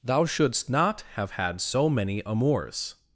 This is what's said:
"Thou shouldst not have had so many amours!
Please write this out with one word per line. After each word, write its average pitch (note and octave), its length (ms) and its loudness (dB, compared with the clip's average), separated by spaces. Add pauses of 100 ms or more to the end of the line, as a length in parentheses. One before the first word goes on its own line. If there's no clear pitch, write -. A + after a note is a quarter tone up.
"Thou C3 220 2
shouldst C#3+ 440 0
not E3 320 2 (140)
have G2+ 160 -2
had F2+ 300 -4
so C#3+ 280 2
many G#2 360 0
amours! A2 720 0 (200)